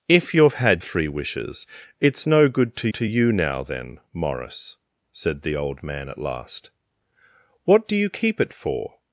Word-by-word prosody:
"If 175 0 +6
you've 155 -4 +7
had 95 -8 +3
three 85 -2 -3
wishes, 75 0 -6 0.3
it's 145 +1 +2
no 155 -2 +7
good 125 -2 0
to 115 - -1
to 115 - -3
you 120 +2 +3
now, 80 - 0
then, 65 -1 -9
Morris," 65 0 -6 0.4
said 70 - -3
the 75 -2 -3
old 70 -2 -5
man 70 -3 -8
at - - -12
last. - - -8 0.9
"What 215 +4 +5
do 210 - 0
you 205 0 +1
keep 220 +2 -1
it - - 0
for?" 440 +1 -6
115 Hz, 170 wpm, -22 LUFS, -, 0.9 s, you've